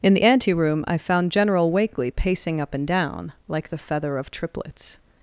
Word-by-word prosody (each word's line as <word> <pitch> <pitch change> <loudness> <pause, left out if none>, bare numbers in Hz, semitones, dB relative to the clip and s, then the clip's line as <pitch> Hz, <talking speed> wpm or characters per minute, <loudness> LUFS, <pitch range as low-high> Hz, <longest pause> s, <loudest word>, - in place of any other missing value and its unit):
In 195 0 +7
the 195 - +3
anteroom, 180 - +4
I 170 - 0
found 175 +2 0
General 190 -4 +3
Wakely 195 - 0
pacing 170 -2 -2
up 145 -1 -7
and 140 +1 -3
down 175 -4 -2 0.2
like 155 0 -5
the 165 - -7
feather 150 -2 -4
of 130 - -7
triplets. 165 0 -10
165 Hz, 185 wpm, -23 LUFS, 150-185 Hz, 0.2 s, In